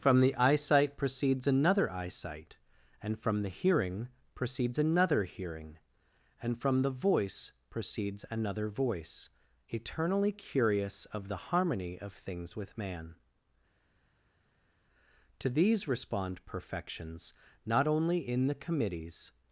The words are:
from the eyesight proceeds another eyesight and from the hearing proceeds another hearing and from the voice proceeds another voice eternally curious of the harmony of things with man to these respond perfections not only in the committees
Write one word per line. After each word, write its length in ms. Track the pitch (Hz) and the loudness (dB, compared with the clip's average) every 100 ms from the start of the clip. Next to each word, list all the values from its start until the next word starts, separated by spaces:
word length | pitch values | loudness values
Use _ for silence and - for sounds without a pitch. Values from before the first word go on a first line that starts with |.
from 200 | 139 127 | 6 6
the 120 | 131 | 6
eyesight 640 | 135 127 147 - 143 143 - | 4 2 4 4 4 4 0
proceeds 480 | 135 - 135 135 | -4 2 2 2
another 420 | 139 135 156 196 120 | 2 4 4 4 2
eyesight 640 | 92 90 - 87 78 - - _ _ _ _ | -2 -4 -4 -6 -8 -12 -20 _ _ _ _
and 160 | 107 110 | -4 -2
from 240 | 117 104 | 0 0
the 60 | 101 | 0
hearing 580 | - 185 160 92 92 123 _ _ | 0 2 4 2 -2 -8 _ _
proceeds 460 | - 123 - 120 123 | -6 -4 0 0 2
another 460 | 156 170 180 131 | 2 4 4 2
hearing 520 | 92 - 90 80 78 78 _ _ _ _ _ _ | 0 -4 -6 -6 -12 -16 _ _ _ _ _ _
and 180 | 117 120 | -4 0
from 220 | 139 131 | 2 2
the 80 | 135 | 2
voice 640 | 127 190 156 98 - - _ _ | 0 2 2 2 -4 -10 _ _
proceeds 560 | 117 - - 101 101 - | -6 -4 -2 -2 -4 -6
another 360 | 113 110 98 107 | -2 -2 -2 -4
voice 600 | 107 131 90 78 - - _ _ _ _ | 0 -2 -2 -6 -8 -10 _ _ _ _
eternally 640 | 113 - - 165 196 202 | -8 -6 -2 0 2 0
curious 720 | 202 - 135 113 104 101 - - | -2 -2 2 4 4 0 -6 -8
of 200 | 104 98 | -8 -6
the 220 | 95 - | -8 -2
harmony 480 | 175 185 107 90 90 | 0 2 0 -4 -6
of 140 | 101 | -10
things 420 | - - 87 87 113 | -10 -8 -6 -6 -8
with 220 | 98 - | -8 -6
man 380 | 101 87 82 80 _ _ _ _ _ _ _ _ _ _ _ _ _ _ _ _ _ _ _ _ _ _ | -6 -6 -10 -16 _ _ _ _ _ _ _ _ _ _ _ _ _ _ _ _ _ _ _ _ _ _
to 100 | 131 | -2
these 380 | 127 196 226 - | 4 4 2 0
respond 580 | 120 - 107 92 90 | -4 -2 -2 -2 -6
perfections 880 | - 92 - 87 - - 80 82 - - - _ | -8 -8 -6 -8 -8 -10 -10 -10 -12 -14 -20 _
not 220 | 110 117 143 | 0 0 2
only 320 | 156 165 175 | 2 2 0
in 300 | 127 123 131 | 0 0 0
the 80 | 139 | -2
committees 720 | - 165 104 85 82 - - _ _ | -4 -2 0 -2 -8 -10 -12 _ _